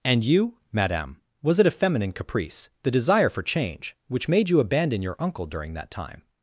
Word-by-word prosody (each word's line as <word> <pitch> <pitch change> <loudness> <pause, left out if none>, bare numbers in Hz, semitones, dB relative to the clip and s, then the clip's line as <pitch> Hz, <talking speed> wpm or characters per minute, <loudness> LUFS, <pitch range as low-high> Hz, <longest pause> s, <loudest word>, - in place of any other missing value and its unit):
"And 125 -3 +3
you, 200 - +2
madame. 85 -10 -2 0.2
Was 165 +5 +3
it 215 - +8
a - - +1
feminine 135 - +1
caprice, - - -4
the 135 - 0
desire 125 -2 +4
for - - -7
change, - - -3
which 125 +4 -3
made 195 +3 +3
you 170 -4 +5
abandon 135 - 0
your 90 -1 -6
uncle 170 - -4
during 80 0 -9
that 80 -1 -11
time?" - - -11
125 Hz, 195 wpm, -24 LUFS, -, 0.2 s, it